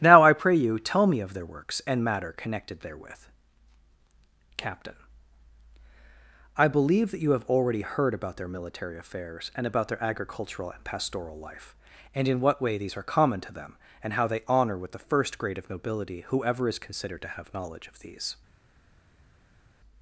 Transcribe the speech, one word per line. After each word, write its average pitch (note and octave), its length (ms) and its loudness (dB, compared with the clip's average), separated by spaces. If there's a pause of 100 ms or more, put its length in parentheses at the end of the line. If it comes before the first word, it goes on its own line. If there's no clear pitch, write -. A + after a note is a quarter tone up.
Now, E3 200 12
I D#3 100 10
pray F3+ 220 4
you, A2+ 240 2
tell G3+ 260 2
me D#3+ 140 4
of F#2+ 160 -6
their F2+ 100 -6
works E2 420 -10
and B2+ 160 0
matter G2 300 -2
connected G#2 480 -8
therewith. - 460 -14 (1300)
Captain - 400 -12 (1600)
I D3+ 120 6
believe D#3+ 420 2
that F3+ 100 -8
you D3+ 120 2
have A#2+ 120 0
already B2 380 2
heard C3 320 0
about F#2+ 240 -8
their F2+ 100 -8
military F2 500 -10
affairs E2+ 560 -12
and B2 120 -4
about A2 220 0
their A2+ 140 -4
agricultural G#2 680 -6
and - 140 -18
pastoral E2+ 540 -8
life, - 380 -18 (380)
and C3+ 140 0
in B2+ 120 0
what C#3 220 2
way A2+ 160 0
these G2 180 -6
are G2+ 60 -10
common B2 400 2
to - 100 -14
them, D#2 240 -14 (260)
and A2 120 -4
how A#2 120 2
they A2 220 -4
honor B2 300 2
with F#2 140 -10
the G2 60 -14
first - 380 -2
grade G2 220 -4
of F#2 100 -14
nobility G2 600 -6
whoever B2 380 0
is A2 120 -2
considered - 440 -10
to F2+ 60 -12
have - 240 -14
knowledge F2 340 -10
of - 120 -20
these. - 380 -12 (1700)